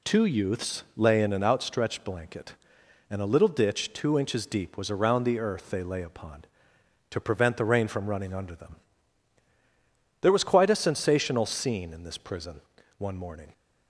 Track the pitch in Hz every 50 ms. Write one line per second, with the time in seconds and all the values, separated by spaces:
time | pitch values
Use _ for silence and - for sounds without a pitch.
0 | _ - - 220 226 202 139 107 98 95 110 - - - - - - _ _ -
1 | 110 113 110 110 107 104 101 95 101 107 127 123 - - - 127 117 110 - -
2 | _ 104 92 85 80 76 - 78 - - - _ _ _ _ _ _ _ _ _
3 | _ _ 104 101 101 98 113 156 208 214 151 - 110 101 - - - - - -
4 | - 147 151 143 139 - - 117 98 - - 104 90 - - - 98 - 104 95
5 | 107 113 120 123 123 123 120 110 113 107 92 90 - - - 95 90 90 92 92
6 | 87 82 _ - - 80 73 73 - _ _ _ _ _ _ _ _ _ _ _
7 | _ _ - 117 - - 110 98 120 120 - - 117 104 120 120 110 107 - 107
8 | 98 104 104 98 98 92 95 95 95 85 85 - - - 80 - _ _ _ _
9 | _ _ _ _ _ _ _ _ _ _ _ _ _ _ _ _ _ _ _ _
10 | _ _ _ _ - 175 196 190 - - - 180 190 196 214 - - 175 147 -
11 | - - 147 147 - - 135 120 110 - - - - 139 117 98 90 82 80 82
12 | 85 82 - - _ - 101 87 80 - 76 73 _ _ _ _ _ _ _ _
13 | 104 98 95 92 90 87 80 80 78 - _ _ _ _ _ _ _